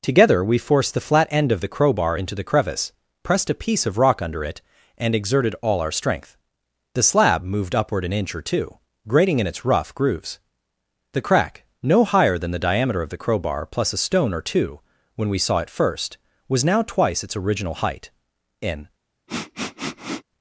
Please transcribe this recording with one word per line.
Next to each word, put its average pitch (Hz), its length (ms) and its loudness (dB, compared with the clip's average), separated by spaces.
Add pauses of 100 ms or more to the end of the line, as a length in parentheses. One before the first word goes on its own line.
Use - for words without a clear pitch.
Together 135 420 4
we 113 140 2
forced 139 360 0
the - 140 -6
flat 156 220 4
end 147 220 0
of 95 100 0
the 98 60 -4
crowbar 98 500 2
into 92 160 -6
the 98 100 -6
crevice, - 480 0 (320)
pressed - 280 0
a 143 40 0
piece - 300 -2
of 101 140 -2
rock 131 220 4
under 78 220 -6
it, 76 180 -8 (360)
and 117 160 -2
exerted 113 480 0
all 104 180 2
our 80 120 -2
strength. - 460 -6 (580)
The 127 80 2
slab 117 400 4
moved 95 320 -4
upward 107 280 0
an 90 100 -2
inch 101 200 -2
or 107 80 -8
two, - 360 -4 (300)
grating 151 320 4
in 104 80 0
its - 160 -8
rough 107 300 0
grooves. 123 460 -4 (760)
The 135 80 -2
crack, - 440 0 (180)
no 170 200 4
higher 139 360 4
than 85 120 -4
the 87 80 -2
diameter 95 420 0
of 78 80 -6
the 87 80 -8
crowbar 82 500 -2
plus - 260 -4
a 107 40 -6
stone 156 360 0
or 80 80 -4
two, 90 400 -4 (340)
when 107 140 -2
we 98 100 0
saw 95 200 0
it - 100 -4
first, - 480 -4 (320)
was 131 160 0
now 196 160 2
twice 156 420 0
its - 120 -12
original 95 400 -2
height. - 360 -6 (480)
In 76 300 -6 (1500)